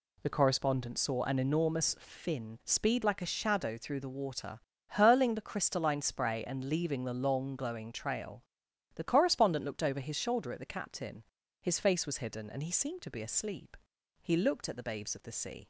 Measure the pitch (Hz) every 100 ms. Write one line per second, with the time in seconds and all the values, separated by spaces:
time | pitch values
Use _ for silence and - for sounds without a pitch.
0 | _ _ 147 - 135 131 139 131 120 -
1 | - 127 - 135 131 151 160 160 156 -
2 | - - - 143 110 113 - - 214 240
3 | 220 196 175 - 220 202 143 113 - 139
4 | 131 131 135 123 - 113 _ _ _ -
5 | 214 262 247 214 - 208 - 180 160 143
6 | - - 117 113 110 135 131 160 170 131
7 | 127 123 135 131 135 131 127 117 110 -
8 | - 127 - 113 _ _ _ _ _ -
9 | - 262 349 - 208 151 139 - 151 139
10 | 135 147 240 240 127 117 - 180 - -
11 | 110 - - _ _ _ 180 - 202 180
12 | - - 113 110 107 135 156 - 285 349
13 | - 120 107 - 214 170 - - _ _
14 | _ _ - 165 233 294 - 117 117 107
15 | 101 - - - - 64